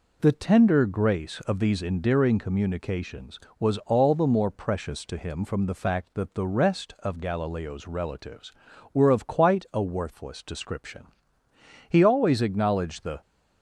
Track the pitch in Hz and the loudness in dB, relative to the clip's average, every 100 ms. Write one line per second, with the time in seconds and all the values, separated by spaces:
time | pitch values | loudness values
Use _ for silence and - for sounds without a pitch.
0 | _ _ 151 147 - 220 226 151 117 95 | _ _ 2 2 4 6 8 6 2 2
1 | 107 92 78 - - 98 107 98 87 92 | 0 0 -6 -10 -6 0 2 0 -2 0
2 | 101 135 131 107 95 95 101 90 - 92 | 2 4 4 2 0 0 0 -2 -4 -6
3 | 90 - - - - _ 110 101 - 117 | -6 -12 -16 -20 -20 _ -2 -2 -2 2
4 | 139 156 151 117 104 - - 101 - - | 4 2 2 2 0 -4 -4 -4 -6 -10
5 | - 87 90 78 101 104 95 92 98 92 | -10 -10 -8 -8 -4 -2 -2 -4 -4 -4
6 | - - 95 - 95 101 185 185 - - | -6 -8 -6 -4 -4 0 0 -2 -14 -10
7 | 101 85 87 85 80 82 78 71 - 85 | -8 -6 -6 -6 -6 -8 -8 -10 -8 -6
8 | 85 69 - - - _ - - - 135 | -6 -8 -14 -16 -20 _ -20 -20 -6 4
9 | 139 123 - - 165 196 - 113 95 90 | 4 4 0 2 4 2 -2 -6 -4 -4
10 | 82 - 67 - - 82 - 76 - - | -6 -10 -14 -14 -12 -12 -10 -12 -12 -18
11 | - _ _ _ _ _ - - _ 170 | -20 _ _ _ _ _ -20 -20 _ 4
12 | 196 269 214 120 117 98 104 98 87 - | 4 4 2 2 0 0 0 0 -2 -6
13 | 85 76 _ _ _ _ | -10 -10 _ _ _ _